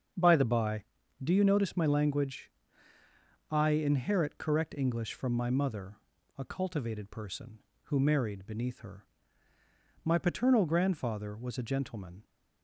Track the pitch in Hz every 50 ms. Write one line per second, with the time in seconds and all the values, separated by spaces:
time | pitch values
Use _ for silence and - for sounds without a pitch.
0 | _ _ _ 185 165 175 170 143 131 110 120 117 110 107 107 104 - _ _ _
1 | _ _ _ _ 135 143 180 196 202 196 196 202 202 - - 180 165 147 147 147
2 | 147 151 139 147 143 135 - - - _ _ _ _ _ _ _ _ - _ -
3 | _ _ _ _ _ _ _ _ _ _ 156 151 151 156 151 156 156 143 147 135
4 | 123 165 208 190 156 147 - _ - 156 151 156 160 - - 143 135 131 113 117
5 | 117 - - - - 123 120 120 120 123 127 135 143 135 107 101 92 95 104 _
6 | _ _ _ _ _ _ _ - 131 _ - - 185 185 - 151 117 117 110 104
7 | 104 - - 110 107 101 - - 107 101 107 107 _ _ _ _ _ - 147 135
8 | 135 147 151 143 123 107 101 98 98 104 107 110 120 127 123 - - 98 95 104
9 | _ _ _ _ _ _ _ _ _ _ _ _ _ _ _ _ _ _ _ -
10 | _ 165 165 170 - 175 - - 247 262 262 233 185 147 160 170 180 196 175 -
11 | - 120 110 104 104 104 104 107 123 123 117 - 117 110 135 139 135 - - 104
12 | 92 87 87 101 - _ _ _ _ _ _ _